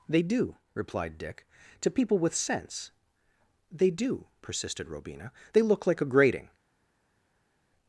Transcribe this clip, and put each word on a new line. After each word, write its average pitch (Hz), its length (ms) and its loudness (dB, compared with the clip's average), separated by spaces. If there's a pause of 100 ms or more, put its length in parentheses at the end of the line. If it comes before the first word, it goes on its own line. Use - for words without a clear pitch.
"They 160 140 4
do," 175 340 -2 (160)
replied 85 440 -6
Dick, 80 280 -12 (360)
"to - 100 0
people 220 260 0
with 165 180 0
sense." - 560 -6 (800)
"They 185 200 2
do," 185 360 -6 (140)
persisted - 480 -8
Robina, 73 420 -12 (220)
"they 220 100 6
look 208 240 2
like 170 140 2
a 156 40 2
grating." 123 440 4 (1400)